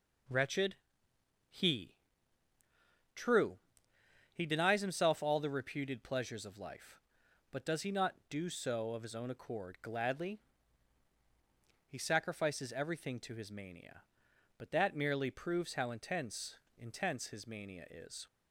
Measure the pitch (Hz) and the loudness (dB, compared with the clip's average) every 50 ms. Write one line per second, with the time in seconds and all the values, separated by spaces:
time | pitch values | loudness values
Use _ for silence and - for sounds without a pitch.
0 | _ _ _ _ _ - 127 127 139 - - 190 196 196 - _ _ _ _ _ | _ _ _ _ _ 0 2 2 2 2 2 2 2 0 0 _ _ _ _ _
1 | _ _ _ _ _ _ _ _ _ _ - - 190 180 143 110 82 76 _ _ | _ _ _ _ _ _ _ _ _ _ -2 2 4 4 4 2 -2 -10 _ _
2 | _ _ _ _ _ _ _ _ _ _ _ _ _ _ _ _ _ _ _ _ | _ _ _ _ _ _ _ _ _ _ _ _ _ _ _ _ _ _ _ _
3 | _ _ _ - - 240 240 208 147 98 90 - _ _ _ - _ _ _ _ | _ _ _ -4 2 6 8 8 6 6 0 -10 _ _ _ -20 _ _ _ _
4 | _ _ _ - - _ _ - 175 151 156 151 170 185 208 196 202 190 170 - | _ _ _ -20 -20 _ _ -4 0 0 2 4 6 6 6 6 2 -2 2 6
5 | 180 165 156 - 151 151 151 151 147 147 139 139 123 - - 147 139 131 135 110 | 6 6 6 4 4 2 4 4 2 0 -2 -2 -4 -2 -4 -4 -2 -2 -4 -6
6 | - - 135 131 120 - 123 107 98 104 95 101 95 80 69 - - - - - | -4 -2 -2 -2 -2 -2 -6 -8 -8 -10 -10 -8 -8 -8 -10 -12 -14 -20 -20 -20
7 | _ _ _ _ _ _ _ _ _ _ - 135 - - 160 151 - 202 196 196 | _ _ _ _ _ _ _ _ _ _ -8 -4 0 0 0 0 0 0 2 4
8 | 190 175 - - _ _ - 147 175 180 - - - 135 120 113 110 113 117 113 | 2 2 2 -4 _ _ -2 -2 -2 -2 -4 -2 0 0 2 2 0 0 -2 -4
9 | 113 113 110 113 120 127 127 - - - 120 107 92 90 92 _ - 120 110 117 | -6 -6 -6 -4 -4 -4 -6 -8 -6 -6 -6 -4 -4 -8 -10 _ -8 -6 -2 0
10 | 117 123 135 143 170 190 214 208 _ _ _ _ _ _ _ _ _ _ _ _ | 2 2 0 0 -4 -6 -6 -8 _ _ _ _ _ _ _ _ _ _ _ _
11 | _ _ _ _ _ _ _ _ _ _ _ _ _ _ _ _ _ _ - 131 | _ _ _ _ _ _ _ _ _ _ _ _ _ _ _ _ _ _ -8 -6
12 | - - 160 160 - 185 160 - 160 151 139 - 139 120 117 131 147 160 170 156 | 0 4 4 4 4 2 -2 2 2 2 2 0 -6 -4 -2 -2 -2 -2 -2 -4
13 | - 143 127 117 - - 117 113 107 95 104 101 98 92 85 85 - - - - | -4 -6 -6 -6 -6 -8 -8 -8 -8 -8 -8 -10 -10 -10 -12 -14 -16 -18 -20 -20
14 | _ _ _ _ _ _ _ _ _ _ _ _ 156 - - 156 190 196 - 147 | _ _ _ _ _ _ _ _ _ _ _ _ -10 0 4 4 4 4 2 0
15 | 143 147 143 139 139 127 - - - 175 170 175 170 - - 147 127 120 120 110 | 2 2 2 2 2 -2 -2 -4 -2 0 0 0 0 -2 -2 -2 0 0 -2 -6
16 | - - 185 175 139 107 - - - - - - _ _ _ - 120 117 - - | -4 -2 -2 -2 -2 -4 -6 -8 -8 -10 -12 -16 _ _ _ -12 -12 -12 -6 -2
17 | 196 180 147 117 - - - 107 101 117 113 104 101 98 92 87 78 - - 80 | -2 -2 -2 -2 -6 -8 -8 -10 -10 -10 -10 -8 -8 -10 -10 -12 -12 -12 -14 -14
18 | - - - - - _ _ _ _ _ | -14 -12 -12 -14 -14 _ _ _ _ _